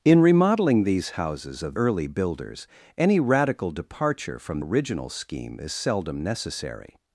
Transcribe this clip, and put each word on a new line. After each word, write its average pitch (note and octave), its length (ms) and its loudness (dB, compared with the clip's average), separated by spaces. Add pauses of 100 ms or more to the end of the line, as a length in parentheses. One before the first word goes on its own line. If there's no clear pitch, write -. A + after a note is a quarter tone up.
In E3 160 8
remodeling F3 640 6
these F#2+ 280 0
houses D2 500 -6
of D2 140 -8
early G#2+ 320 0
builders, D2 580 -6 (320)
any F#3+ 220 4
radical C3 500 2
departure E2+ 720 -6
from D#2 200 -6
original F2 500 -2
scheme A#1 520 -10
is D#2 120 -8
seldom E2 520 -4
necessary. D#2+ 720 -8 (180)